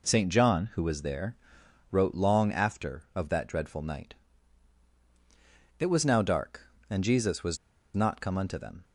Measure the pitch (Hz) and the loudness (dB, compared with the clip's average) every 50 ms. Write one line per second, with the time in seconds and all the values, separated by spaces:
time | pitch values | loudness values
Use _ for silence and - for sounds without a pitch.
0 | _ - - 113 98 90 85 117 123 123 98 80 95 113 - - 82 82 78 73 | _ 2 0 2 0 2 4 4 4 4 4 2 -2 -4 -4 -4 -2 -2 -2 -4
1 | 73 73 67 69 95 110 123 _ _ _ - - - _ _ _ _ _ - 95 | -4 -6 -6 -6 -6 -8 -10 _ _ _ -20 -20 -20 _ _ _ _ _ 0 2
2 | 95 - - 90 95 98 104 107 107 104 - 85 104 107 - - - 71 65 73 | 2 2 0 0 2 4 4 4 2 2 0 0 -2 -2 -2 -6 -10 -10 -10 -10
3 | - _ _ 95 82 73 87 80 - - - 82 76 - - 78 76 78 76 71 | -16 _ _ -6 -4 -2 -2 -4 -4 -4 -4 -6 -6 -4 -8 -8 -8 -6 -8 -10
4 | - _ - _ _ _ _ _ _ _ _ _ _ _ _ _ _ _ _ _ | -12 _ -20 _ _ _ _ _ _ _ _ _ _ _ _ _ _ _ _ _
5 | _ _ _ _ _ _ _ _ _ _ _ _ _ _ _ _ 160 185 175 160 | _ _ _ _ _ _ _ _ _ _ _ _ _ _ _ _ 0 2 2 2
6 | 147 143 123 113 101 92 90 73 - - - - - _ _ _ _ _ 107 95 | 4 4 4 4 4 4 2 0 0 -6 -14 -20 -20 _ _ _ _ _ -2 0
7 | 92 110 127 127 110 101 82 - - 87 82 - _ _ _ _ _ _ - 101 | 2 2 2 2 2 0 -4 -2 -4 -6 -6 -6 _ _ _ _ _ _ -2 0
8 | 107 110 - - - 104 92 95 95 90 - 78 - 52 - - - _ | 0 0 -2 -4 -6 -4 -4 -2 -4 -4 -6 -10 -10 -12 -16 -18 -20 _